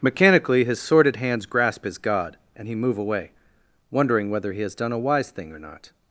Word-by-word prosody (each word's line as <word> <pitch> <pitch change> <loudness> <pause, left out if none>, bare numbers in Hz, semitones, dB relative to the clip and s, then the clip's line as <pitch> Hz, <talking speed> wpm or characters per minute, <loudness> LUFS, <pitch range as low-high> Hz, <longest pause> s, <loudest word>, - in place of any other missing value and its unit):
Mechanically 135 -3 +5
his 120 -1 -3
sordid 155 -7 +4
hands 120 -3 -3
grasp 120 +2 0
his - - -8
god, - - -3 0.2
and 105 - -15
he 115 - -7
move 120 +1 -2
away, 105 -3 -5 0.6
wondering 120 -7 +1
whether 105 -1 -4
he 100 +3 -8
has 100 -2 -5
done 115 +3 -5
a 120 - -4
wise 135 +3 -1
thing 85 -5 -14
or 80 - -17
not. 75 - -19
115 Hz, 205 wpm, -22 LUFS, 105-130 Hz, 0.6 s, Mechanically